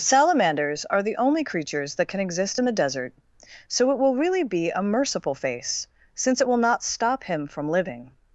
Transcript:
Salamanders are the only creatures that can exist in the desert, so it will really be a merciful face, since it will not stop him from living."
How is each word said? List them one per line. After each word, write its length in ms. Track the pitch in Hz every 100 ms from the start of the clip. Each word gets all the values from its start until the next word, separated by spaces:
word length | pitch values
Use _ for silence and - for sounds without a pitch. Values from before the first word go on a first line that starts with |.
Salamanders 800 | - 269 311 311 175 151 147 147
are 180 | - 196
the 120 | 202 -
only 260 | 254 320
creatures 500 | 294 175 147 147 143
that 120 | - 175
can 120 | 196
exist 400 | 190 170 196 -
in 80 |
the 60 | 247
desert, 420 | 208 143 131 127 _ _ _ - - -
so 240 | - 254
it 60 | 262
will 180 | 269
really 280 | 254 339 370
be 260 | 269 180 170
a 140 | 185
merciful 500 | 202 220 277 180 160
face, 540 | 135 131 120 - - - _ _
since 260 | - 254 254
it 80 | 254
will 120 | 240
not 260 | 233 233
stop 400 | - - 233 262
him 240 | - 160 143
from 220 | - 147
living." 420 | 175 170 120 127 _ _